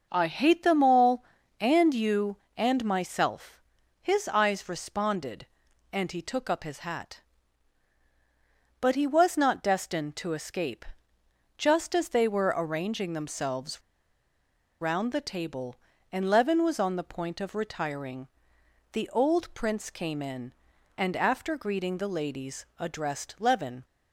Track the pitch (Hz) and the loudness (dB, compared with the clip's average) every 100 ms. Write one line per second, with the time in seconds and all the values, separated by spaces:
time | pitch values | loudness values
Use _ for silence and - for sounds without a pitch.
0 | _ 180 165 - 285 339 349 311 269 254 | _ 0 0 2 4 4 4 6 6 8
1 | 247 247 _ _ _ _ 220 330 330 247 | 6 4 _ _ _ _ 4 6 6 4
2 | 214 208 202 202 _ - 233 262 220 190 | 2 2 0 -6 _ -2 0 2 0 -2
3 | 180 - 147 107 - - _ _ _ _ | -2 0 0 0 -16 -20 _ _ _ _
4 | - 403 - 208 208 196 - 175 - 208 | -2 0 2 2 2 0 -6 -10 -6 -4
5 | 214 196 139 101 - _ _ _ _ 196 | -2 -2 -6 -12 -18 _ _ _ _ -4
6 | 185 175 - 262 - 175 156 135 170 156 | -4 -6 -6 -6 -2 -4 -4 -10 -8 -8
7 | - - _ _ _ _ _ _ _ _ | -10 -18 _ _ _ _ _ _ _ _
8 | _ _ _ _ _ _ _ _ 254 262 | _ _ _ _ _ _ _ _ 0 2
9 | 285 311 349 - 277 - 202 190 - 165 | 2 6 4 6 2 2 2 0 0 -4
10 | 147 - 175 156 - - 156 110 - - | -4 -6 -6 -4 -4 -4 -4 -4 -14 -16
11 | _ _ _ _ _ _ 294 320 - 349 | _ _ _ _ _ _ 2 2 2 -2
12 | - 240 226 202 190 - 165 156 190 220 | 0 2 2 2 2 0 -2 -2 -2 -4
13 | 180 160 151 - 139 131 139 - _ _ | -4 -4 -6 -6 -4 -4 -8 -14 _ _
14 | _ _ _ _ _ _ _ _ 160 170 | _ _ _ _ _ _ _ _ -4 -2
15 | 233 285 294 185 165 135 127 - _ _ | -2 -4 -4 -6 -6 -6 -10 -12 _ _
16 | _ 190 190 214 240 330 330 302 190 180 | _ -4 4 4 6 2 2 0 -2 -2
17 | 170 - 170 170 196 208 214 - 156 143 | -6 -8 -8 -6 -6 -6 -8 -4 -4 -4
18 | 135 131 131 _ _ _ _ _ _ 220 | -8 -10 -14 _ _ _ _ _ _ -6
19 | 208 226 285 339 - - 226 214 - - | -2 0 2 2 -2 -4 -2 -2 -8 -8
20 | 165 147 139 131 123 _ _ _ _ - | -6 -4 -6 -8 -10 _ _ _ _ -2
21 | 185 175 185 254 - 302 208 196 185 180 | -2 2 0 0 -4 -4 -4 -2 -2 -4
22 | 202 175 151 131 135 - - _ 165 156 | -4 -2 -4 -6 -10 -12 -16 _ -8 -4
23 | 147 139 - - 226 247 135 127 - _ | -6 -6 -10 -2 0 0 -2 -10 -18 _
24 | _ | _